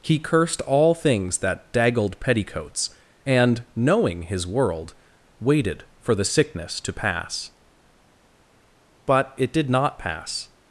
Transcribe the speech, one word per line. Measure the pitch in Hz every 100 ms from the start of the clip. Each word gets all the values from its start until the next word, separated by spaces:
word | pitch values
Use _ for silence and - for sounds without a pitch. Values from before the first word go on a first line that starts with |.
He | - 156
cursed | - 160 165 -
all | - 139 160
things | 165 151 110 90 -
that | 95 87 -
daggled | 120 120 120 104 95
petticoats, | - 117 95 78 76 - - - _ _
and, | 139 127 123 117 -
knowing | - 127 214 156 87
his | 82 98 87
world, | 117 107 80 82 - _ _ _ _
waited | 113 151 98 76 - _
for | -
the | 101
sickness | 95 - 147 - 80 -
to | -
pass. | - 107 85 85 - - _ _ _ _ _ _ _ _ _ _ _ _ _ _ _
But | - 135 139 -
it | 127
did | 160 143
not | 127 143 -
pass. | 90 80 - - - _ _